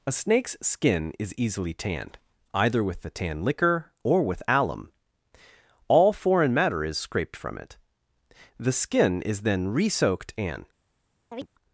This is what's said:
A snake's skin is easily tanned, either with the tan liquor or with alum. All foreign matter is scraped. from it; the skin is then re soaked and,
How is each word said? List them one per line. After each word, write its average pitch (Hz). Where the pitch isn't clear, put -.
A 143
snake's -
skin 82
is 104
easily 95
tanned, 78
either 110
with 92
the 82
tan 80
liquor 165
or 160
with 92
alum. 85
All 175
foreign 175
matter 135
is 78
scraped. -
from 55
it; -
the 120
skin 120
is 101
then 95
re 151
soaked -
and, 76